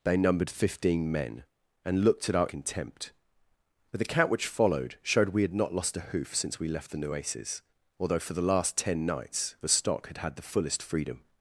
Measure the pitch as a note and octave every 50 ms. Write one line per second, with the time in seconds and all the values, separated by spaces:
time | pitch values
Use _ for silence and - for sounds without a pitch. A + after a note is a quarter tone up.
0 | _ F2+ F2+ F#2 F#2 F#2 F#2 F2 F2 - - - A2 F#2+ - - - F2+ E2+ E2
1 | E2 D#2+ D#2+ D#2 C2+ A#1 A1 B1 C2+ _ _ _ _ _ _ _ _ F2+ F#2 F#2+
2 | G2+ A2 G#2+ - - - F2+ F2+ F2 - - D2 - - - F#2 C#2+ A#1 _ -
3 | - - _ _ _ _ _ _ _ _ _ _ _ _ _ _ _ _ - G2
4 | A2+ - - E3 E3 - A2+ A2 - - - - A2+ G2 E2 C#2 B1+ B1 - _
5 | _ - - - G#2 G2+ F2+ G#2+ G2+ F2 F2+ G#2 G#2+ - E2+ F#2 - - - F2+
6 | E2 - - E2+ C2+ - - - - - - - E2 D#2+ D#2+ D#2 - - - D#2
7 | D2 D2 D2 D2 C#2 - - A#1+ A1 - - - _ _ _ _ _ _ _ _
8 | F2+ E2 E2+ E2 - - E2 F2+ F2+ F#2 F#2+ F#2 E2+ - - - - G2+ F2 D#2+
9 | D#2+ E2+ E2 C2 A1+ - - - - - - _ - D#2 - - - - C#2+ -
10 | - - - - - D#2+ C#2 - - - - G#2+ E2 C#2+ - - - - - D#2+
11 | C#2+ C2 A#1+ B1 _ _ _ _